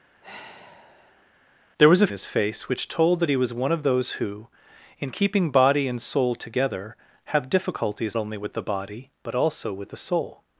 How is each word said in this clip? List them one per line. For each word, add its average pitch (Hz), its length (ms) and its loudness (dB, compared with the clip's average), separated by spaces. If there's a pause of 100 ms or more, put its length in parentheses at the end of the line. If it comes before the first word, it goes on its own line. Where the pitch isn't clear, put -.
(1800)
There 151 120 10
was 180 120 6
a 208 100 6
his 101 140 -6
face 107 440 -2
which - 200 -2
told 170 300 2
that 165 100 0
he 139 80 2
was 123 160 0
one 123 180 -2
of 160 120 -2
those 127 300 2
who 107 360 -6 (500)
in 135 100 -6
keeping 190 420 0
body 139 360 4
and 123 120 -4
soul 123 360 0
together 113 600 -4 (300)
have 131 240 -2
difficulties 113 680 -2
only 107 220 -4
with 101 160 -8
the 113 80 -4
body, 101 480 -6 (120)
but 117 120 -6
also 127 400 -2
with 98 160 -10
the 110 60 -8
soul. - 460 -4 (160)